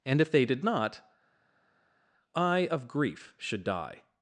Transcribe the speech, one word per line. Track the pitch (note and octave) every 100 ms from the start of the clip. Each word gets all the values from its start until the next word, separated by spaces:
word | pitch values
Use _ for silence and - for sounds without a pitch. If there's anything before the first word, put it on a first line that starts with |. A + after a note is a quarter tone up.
And | C3 C#3+
if | D#3
they | D3+ B2
did | C3
not, | G3+ F#3 A2 - _ _ _ _ _ _ _ _ _ _ _ _ _
I | E3 F3 F3+ E3+
of | D#3+ B2
grief | D3 C3 D2+ - _
should | - G#2
die. | F#2+ F2+ D2 G1+ _ _